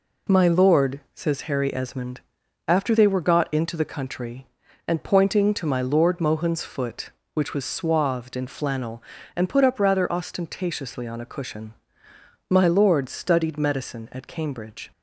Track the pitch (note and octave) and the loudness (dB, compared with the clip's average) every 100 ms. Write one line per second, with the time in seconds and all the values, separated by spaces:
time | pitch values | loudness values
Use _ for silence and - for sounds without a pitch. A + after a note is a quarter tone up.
0 | _ _ - F#3+ F3+ E3+ F#3+ D#3+ C3+ C#3+ | _ _ 2 4 6 6 6 6 2 -4
1 | _ - E3 C#3+ - C#3+ C#3 C3 B2+ C3+ | _ -6 -4 -4 -2 -2 -2 -4 -6 -6
2 | B2 B2 _ _ _ _ - F3+ - A3+ | -8 -10 _ _ _ _ 0 0 2 4
3 | G#3 F#3+ D#3+ E3+ - D3+ E3 D#3 D3+ - | 4 2 2 2 2 -2 -2 -4 -4 -4
4 | C3 - A#2+ B2 - _ _ _ - E3 | -8 -6 -8 -8 -16 _ _ _ -4 -4
5 | - G3 G3 G#3 G3+ G#3 D#3+ C3 B2+ D3 | 4 4 4 2 2 0 0 0 2 2
6 | E3+ E3+ D#3+ D#3 E3+ E3 - - A#2+ - | 2 2 0 0 0 -2 -6 -6 -6 -6
7 | - _ _ - D3 C#3+ - - E3 D#3+ | -14 _ _ -4 -2 -4 -6 -6 0 2
8 | C#3+ B2+ A#2+ B2+ B2+ - C#3+ C3+ A#2+ A#2 | 2 -2 -6 -8 -8 -4 -2 -2 -4 -8
9 | - - - - F3+ C#4 C4 B3+ G3 F#3+ | -14 -20 -10 -2 0 4 2 2 2 2
10 | F3+ F3 - - E3 - F3+ - C3 - | 0 -2 -6 -10 -10 -6 -6 -6 -10 -8
11 | A#2+ A#2 A#2+ - C3 A2 A2 - _ _ | -8 -8 -8 -8 -8 -10 -14 -16 _ _
12 | - - - _ _ F#3 F#3 F3 G#3 D#3 | -20 -20 -20 _ _ 4 4 4 4 2
13 | C3 - - E3+ D#3+ D3 D3 C#3 - A#2 | 0 -8 0 0 0 -2 -2 -2 -6 -12
14 | A2+ C3 - - D#3 A#2+ A2 - - _ | -10 -12 -10 -6 -6 -6 -10 -14 -18 _